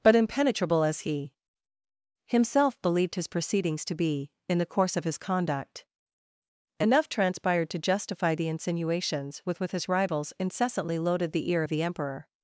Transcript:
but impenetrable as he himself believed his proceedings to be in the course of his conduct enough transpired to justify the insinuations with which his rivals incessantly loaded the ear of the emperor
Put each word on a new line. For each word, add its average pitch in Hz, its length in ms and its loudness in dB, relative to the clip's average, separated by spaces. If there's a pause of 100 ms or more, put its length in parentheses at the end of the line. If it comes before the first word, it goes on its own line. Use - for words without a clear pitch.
but 220 120 8
impenetrable 220 680 2
as 156 180 -2
he 143 320 -6 (920)
himself 240 560 2
believed 180 340 2
his 175 120 -4
proceedings 170 580 -2
to 180 80 -6
be 151 380 -2 (160)
in 175 100 2
the 170 80 2
course 185 300 0
of 160 80 -2
his 160 140 -2
conduct 170 680 -4 (920)
enough 247 300 4
transpired 180 600 0
to 180 80 -6
justify 185 560 -2
the 160 140 -2
insinuations 165 960 -4
with 180 140 -4
which 180 120 -4
his 185 180 -4
rivals 180 500 0
incessantly 180 600 -2
loaded 175 320 0
the 165 180 -2
ear 170 140 2
of 156 80 -2
the 156 120 -2
emperor 151 460 -4 (160)